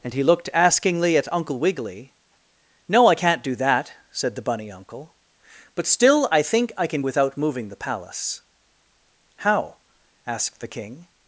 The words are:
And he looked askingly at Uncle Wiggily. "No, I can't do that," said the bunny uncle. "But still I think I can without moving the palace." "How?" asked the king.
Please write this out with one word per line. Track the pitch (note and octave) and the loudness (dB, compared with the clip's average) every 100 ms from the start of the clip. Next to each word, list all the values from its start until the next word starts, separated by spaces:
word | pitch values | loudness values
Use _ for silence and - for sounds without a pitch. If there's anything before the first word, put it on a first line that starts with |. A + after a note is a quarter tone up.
And | B2+ | -6
he | B2+ | 0
looked | C#3 E3+ - | 2 2 2
askingly | E3 F3 - F#3+ E3+ E3+ D#3+ | 2 4 4 0 0 2 2
at | - | 0
Uncle | E3+ D#3 B2+ | -6 -4 -2
Wiggily. | E3 D#3+ A2 F#2 C3 _ _ _ _ _ _ _ - | -2 -2 -8 -10 -18 _ _ _ _ _ _ _ 0
"No, | G#3+ A#3 | 6 6
I | |
can't | E3+ F3 D#3+ | 6 2 0
do | C3+ | -4
that," | A#2+ C3 B2+ D3+ - _ | -2 2 0 -2 -18 _
said | - C3 | -6 -4
the | A#2 | -4
bunny | A#2 A2+ G#2+ | -4 -6 -8
uncle. | F#2+ G2 A#2 D#3+ _ _ _ _ - - | -16 -16 -16 -18 _ _ _ _ -20 -10
"But | - - | -6 -2
still | - B3 D4 C#4+ | 4 6 6 4
I | D#3 | 2
think | D3+ A3+ A#3+ - | 2 0 -2 -4
I | E3+ | -4
can | D3 | -2
without | C3+ C#3+ C#3 C#3+ | -2 0 0 0
moving | D3+ B2+ G#2+ | -4 -4 -10
the | G2+ | -10
palace." | - A2 F2+ - - - _ _ _ _ _ _ _ _ _ _ | -8 -6 -8 -10 -10 -10 _ _ _ _ _ _ _ _ _ _
"How?" | G#3 G#3 D#2 - _ _ _ _ - | 0 0 -2 -14 _ _ _ _ -10
asked | A2+ - _ | -6 -8 _
the | - | -12
king. | B2 G#2 C#3 F3 _ | -10 -12 -16 -20 _